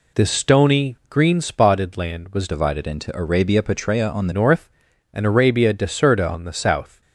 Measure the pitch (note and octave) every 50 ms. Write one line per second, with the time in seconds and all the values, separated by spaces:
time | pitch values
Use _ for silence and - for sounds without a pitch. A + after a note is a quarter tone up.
0 | _ _ _ - G#2+ - - - - - C#3 C3+ C#3+ C#3+ C#3+ C#3+ C#3+ C3+ A#2+ _
1 | _ _ - C#3+ D3+ E3+ F3 F3 D#3 - - - A2+ G2+ G2 F#2+ F#2+ F2+ - -
2 | F2 E2+ E2+ E2 E2+ F#2 F#2+ G2+ F#2+ - - D2+ D#2+ D2 D2+ D2+ D2+ D#2 D2+ D2+
3 | - - - - F2 D2+ E2+ F2+ F#2+ F2+ G2+ G#2+ G2+ - G2 - - - G#2+ A#2
4 | A2+ G#2+ G#2 G#2 F#2+ F2+ E2+ G2+ G#2+ C3 E3 - - _ _ _ _ _ _ _
5 | _ _ _ G#2 G#2+ G#2 G#2 A#2+ B2+ C3 A#2+ A#2+ A#2 A2 G#2 G2+ G2+ F#2 - -
6 | - C#3+ B2 G2 F2+ - F2+ E2 E2+ E2+ D#2+ - - G#2 D#2 D2 C2 - _ _
7 | _ _